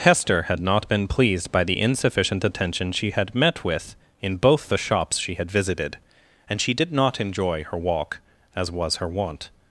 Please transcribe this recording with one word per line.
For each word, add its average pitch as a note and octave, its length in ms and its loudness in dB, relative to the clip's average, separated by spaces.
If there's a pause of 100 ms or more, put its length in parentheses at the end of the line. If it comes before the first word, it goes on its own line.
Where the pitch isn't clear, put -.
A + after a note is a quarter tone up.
Hester G#2 420 4
had F2 160 0
not F#2+ 280 2
been G2+ 200 0
pleased G2 440 2
by F2+ 120 4
the F2+ 160 0
insufficient A2+ 640 0
attention F2+ 480 -2
she G#2 200 -4
had G2+ 240 -2
met D3+ 280 2
with - 320 -4 (240)
in F#2+ 180 -4
both D3 300 4
the G2+ 100 0
shops - 420 0
she F#2 160 -6
had F2 160 -6
visited, F2+ 460 -2 (520)
and G#2 100 -4
she - 140 -2
did D#3+ 180 -2
not C3+ 300 2
enjoy F#2 440 -2
her - 120 -8
walk E2+ 420 -2 (360)
as F2+ 160 -2
was E2 240 -2
her F#2 120 -6
wont. E2+ 440 -6 (180)